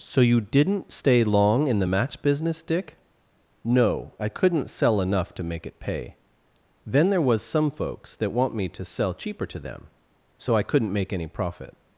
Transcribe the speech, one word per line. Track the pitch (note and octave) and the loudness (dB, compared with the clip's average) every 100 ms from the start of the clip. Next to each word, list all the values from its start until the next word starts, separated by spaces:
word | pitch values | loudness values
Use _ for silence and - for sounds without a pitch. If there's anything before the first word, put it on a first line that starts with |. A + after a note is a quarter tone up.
"So | - - | -2 2
you | B2 A#2+ | 4 4
didn't | G#2 C3+ D3+ G3+ - | 2 2 2 0 -4
stay | - C#3+ B2 | -2 2 4
long | G#2+ G#2 G2+ A#2 D3 | 4 4 4 2 2
in | G#2+ | 2
the | |
match | F#2 F#2+ B2+ - | 2 0 -2 -2
business, | C#3+ C#3+ D#3+ D#3+ | -2 0 -2 -4
Dick?" | - E3 - - _ _ _ _ _ _ | -4 -4 -4 -20 _ _ _ _ _ _
"No, | A2+ B2 A2 D2+ A#1+ - | 2 4 4 0 -6 -6
I | G#2+ | -6
couldn't | - F#3 E3+ - | 0 2 2 -4
sell | - C3 G#2+ | 0 2 2
enough | F#2 G2 F2 | 2 0 -2
to | - | -6
make | E2+ E2+ - | -6 -6 -10
it | _ | _
pay. | - D#2+ A#1+ - _ _ _ _ _ _ - | -6 -6 -8 -16 _ _ _ _ _ _ -2
Then | B2+ F#3 | 0 2
there | F#3+ | 2
was | C3+ A2+ | 2 0
some | - D#3 D3+ | 0 0 -2
folks | - D#2 A#1+ - | -2 -6 -6 -14
that | - G#2+ | -6 -4
want | G#2+ B2+ | -2 -2
me | A2 F#2 | -2 -6
to | - | -6
sell | F#2 - G2+ | -10 -4 -4
cheaper | F2 G#3 G3+ - | -4 -10 -8 -8
to | - | -8
them; | C#2 G1+ - _ _ _ _ _ | -12 -14 -18 _ _ _ _ _
so | - | 0
I | A2 | 0
couldn't | G2+ C#3+ A2 | 2 0 2
make | G2+ F#2+ | -2 -2
any | F#2 E2 | -4 -6
profit. | - F2+ - B1+ _ _ | -6 -6 -6 -18 _ _